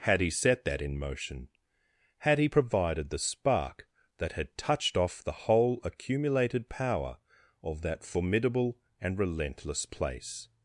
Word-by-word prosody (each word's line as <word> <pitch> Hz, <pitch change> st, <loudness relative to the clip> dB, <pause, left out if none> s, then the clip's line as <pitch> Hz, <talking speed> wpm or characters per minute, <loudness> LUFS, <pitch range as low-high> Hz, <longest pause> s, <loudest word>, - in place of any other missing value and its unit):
Had 95 Hz, -4 st, +5 dB
he 90 Hz, -3 st, +2 dB
set 125 Hz, +10 st, +4 dB
that 70 Hz, 0 st, -1 dB
in 70 Hz, -1 st, -4 dB
motion? 70 Hz, -2 st, -7 dB, 0.7 s
Had 150 Hz, -1 st, +5 dB
he 150 Hz, 0 st, +5 dB
provided 90 Hz, -, +2 dB
the -, -, -3 dB
spark -, -, 0 dB, 0.3 s
that -, -, -3 dB
had -, -, -6 dB
touched -, -, +1 dB
off 90 Hz, 0 st, +1 dB
the -, -, -7 dB
whole 120 Hz, +2 st, +5 dB
accumulated 130 Hz, -3 st, 0 dB
power 105 Hz, -, -2 dB, 0.5 s
of 80 Hz, -1 st, -5 dB
that 80 Hz, -1 st, -4 dB
formidable 120 Hz, +7 st, +1 dB, 0.2 s
and 90 Hz, +2 st, -3 dB
relentless 80 Hz, -8 st, -2 dB
place? 115 Hz, 0 st, -6 dB
100 Hz, 140 wpm, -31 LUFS, 80-125 Hz, 0.7 s, Had